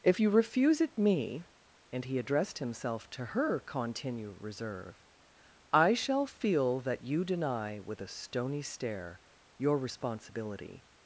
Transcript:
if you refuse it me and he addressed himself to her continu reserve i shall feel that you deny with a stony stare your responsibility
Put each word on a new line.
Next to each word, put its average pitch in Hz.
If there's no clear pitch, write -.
if 180
you 214
refuse 254
it 320
me 175
and 127
he 127
addressed 139
himself 117
to -
her 240
continu 117
reserve 104
i 165
shall 269
feel 135
that 123
you 147
deny 131
with 101
a 98
stony 131
stare 95
your 147
responsibility 110